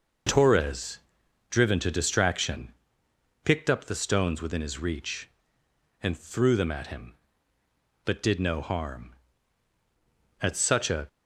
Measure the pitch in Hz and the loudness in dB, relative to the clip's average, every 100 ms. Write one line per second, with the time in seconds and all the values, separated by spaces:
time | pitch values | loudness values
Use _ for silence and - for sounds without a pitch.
0 | _ _ - - 139 101 73 67 - - | _ _ 2 6 6 6 2 -6 -12 -14
1 | _ _ _ _ _ 120 117 92 90 85 | _ _ _ _ _ 2 4 2 0 -2
2 | 82 - 92 87 - 76 73 _ _ _ | 0 2 2 0 -6 -6 -12 _ _ _
3 | _ _ _ _ - 156 - 127 - 101 | _ _ _ _ 0 2 2 -2 -2 -8
4 | - 101 90 80 82 85 76 71 85 76 | 0 2 2 -2 -4 -6 -6 -6 -6 -6
5 | - - - _ _ _ _ _ _ _ | -8 -10 -14 _ _ _ _ _ _ _
6 | 98 82 - - 127 113 85 73 71 65 | -6 -6 -8 2 4 4 2 -2 -8 -12
7 | 62 _ _ _ _ _ _ _ _ _ | -14 _ _ _ _ _ _ _ _ _
8 | - 98 110 92 90 80 73 87 73 62 | -4 -2 0 0 0 -2 -2 -4 -4 -10
9 | 58 - _ _ _ _ _ _ _ _ | -16 -20 _ _ _ _ _ _ _ _
10 | _ _ _ _ 95 - - 123 - 80 | _ _ _ _ -4 -2 0 0 0 -4
11 | 71 _ | -4 _